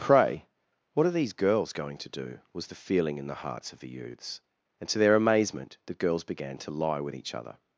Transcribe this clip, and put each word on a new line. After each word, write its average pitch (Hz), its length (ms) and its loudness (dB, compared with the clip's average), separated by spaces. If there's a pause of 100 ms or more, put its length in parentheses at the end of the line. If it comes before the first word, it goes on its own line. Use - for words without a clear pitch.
'Pray, 139 440 4 (480)
what 151 100 4
are 180 60 2
these 156 200 0
girls 98 400 2
going 73 240 -8
to - 140 -14
do?' 64 300 -10 (140)
was 87 140 -8
the - 140 -16
feeling 78 380 2
in 69 80 -8
the 69 160 -8
hearts 62 280 -8
of - 100 -20
the 67 80 -14
youths. 62 520 -14 (380)
And 98 100 -10
to - 80 -2
their 107 160 6
amazement 110 720 2
the - 80 -8
girls 85 300 0
began 69 340 -8
to - 140 -12
lie 76 280 -2
with 71 160 -6
each - 220 -10
other. 58 240 -10 (180)